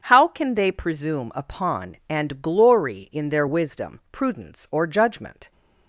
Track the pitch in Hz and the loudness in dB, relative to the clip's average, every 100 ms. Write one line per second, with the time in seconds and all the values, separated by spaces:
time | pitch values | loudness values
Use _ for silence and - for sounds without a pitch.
0 | - 254 330 - 277 214 196 185 170 156 | 8 6 6 0 -2 0 0 -2 -6 -4
1 | 147 151 117 - - - 180 113 92 - | -4 -4 -4 -8 -10 -6 -4 -4 -8 -16
2 | - 151 147 135 160 180 233 233 143 98 | -6 -4 -4 -4 -2 4 6 6 2 -8
3 | 95 151 147 151 143 165 156 - 92 - | -10 -6 -2 0 0 0 -2 -6 -10 -12
4 | _ - 262 180 80 - - 151 165 170 | _ -6 -6 -6 -14 -16 -6 -4 0 2
5 | 233 - 113 - - _ _ _ | 0 0 -14 -18 -20 _ _ _